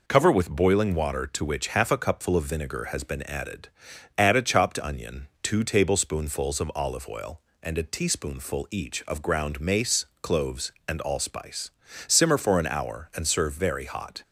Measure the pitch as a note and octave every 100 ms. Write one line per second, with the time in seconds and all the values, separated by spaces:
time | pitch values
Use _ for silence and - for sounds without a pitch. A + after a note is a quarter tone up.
0 | _ C#3 F3 A2 E2+ D2+ F#2 G2+ G#2+ D#2+
1 | D2+ C2 C#2 - D2 C#2+ - G#2 - C3+
2 | - - - F2+ C#2+ D#2+ C#2 C2 - C#2+
3 | C#2 D2 - C#2+ - - - _ - -
4 | - - G2+ B2 A#2+ G2 F#2 - D2 C2+
5 | A1 C2 C2+ _ - G#2+ A2 G#2 F#2 G2
6 | - D#2 D2+ - C#2+ C#2+ D#2 - C#2 B1+
7 | - G#1+ G#1 E2 _ _ E2 D#2+ D#2+ -
8 | F3 - D#2 C2+ - C#2+ - G#2 - -
9 | - D2+ D#2+ D#2 D2+ C#2 E2 G#2 B2 -
10 | - _ - E2 C2+ B1+ - _ - D#2+
11 | C#2+ C#2 - - - - - _ _ -
12 | - - E3 C#3 - F#2 D#2 C#2+ B1 G#1+
13 | D#2 - D#2+ - D#2 D2 F2+ C#2 - -
14 | - - _